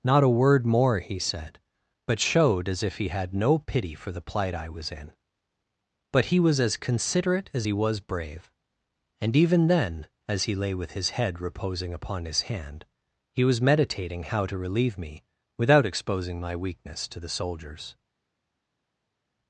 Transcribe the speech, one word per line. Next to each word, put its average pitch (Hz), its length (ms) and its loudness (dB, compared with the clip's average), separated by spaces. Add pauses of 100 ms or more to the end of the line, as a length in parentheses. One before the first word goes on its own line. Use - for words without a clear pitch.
Not 139 200 6
a 135 60 6
word 127 360 4
more 117 320 4
he 92 220 -6
said, - 400 -8 (480)
but 113 120 0
showed 107 480 4
as 92 140 -2
if 104 160 -2
he 98 120 -2
had 95 260 -4
no 127 240 2
pity 92 340 -4
for - 180 -10
the 87 100 -8
plight 95 340 -4
I 85 120 -8
was 82 240 -10
in. 76 200 -12 (1000)
But 127 140 6
he 180 140 2
was 165 200 4
as 117 160 2
considerate 180 800 -2
as 117 120 -2
he 104 100 0
was 107 260 0
brave; 85 500 -8 (720)
and 113 160 0
even 165 320 6
then, 92 400 0 (180)
as 101 180 -2
he 104 120 -2
lay 98 180 -2
with 90 180 -6
his 95 200 -4
head 90 300 -2
reposing 90 500 -6
upon 85 320 -6
his 78 200 -4
hand, 76 420 -8 (480)
he 127 100 2
was 127 160 4
meditating 110 640 2
how 98 220 -2
to 95 120 -6
relieve 98 400 -2
me, 80 240 -10 (360)
without 127 280 6
exposing 90 540 -4
my 87 160 -6
weakness 87 540 -8
to - 100 -14
the 82 100 -12
soldiers. 80 680 -8 (1500)